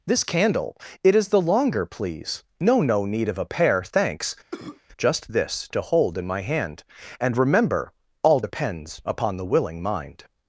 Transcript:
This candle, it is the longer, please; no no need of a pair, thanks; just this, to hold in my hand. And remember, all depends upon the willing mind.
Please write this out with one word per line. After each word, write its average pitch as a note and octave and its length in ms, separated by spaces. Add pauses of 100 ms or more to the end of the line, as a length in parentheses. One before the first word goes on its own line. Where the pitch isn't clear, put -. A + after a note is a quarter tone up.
This A#3+ 160
candle, E3+ 540 (260)
it F#3+ 100
is G#3+ 140
the G3+ 140
longer, F3 440
please; E2+ 580 (160)
no A3+ 220
no G#2+ 240
need G#2+ 240
of F#2 80
a F#2 80
pair, F#2+ 380
thanks; C3+ 520 (600)
just - 340
this, G2 380
to G#2 120
hold G#2 360
in F2+ 100
my F#2+ 140
hand. G2 420 (380)
And A#2+ 160
remember, C3 560 (300)
all D3 180
depends G2+ 680
upon G#2+ 320
the F#2 80
willing F#2 380
mind. E2+ 420 (240)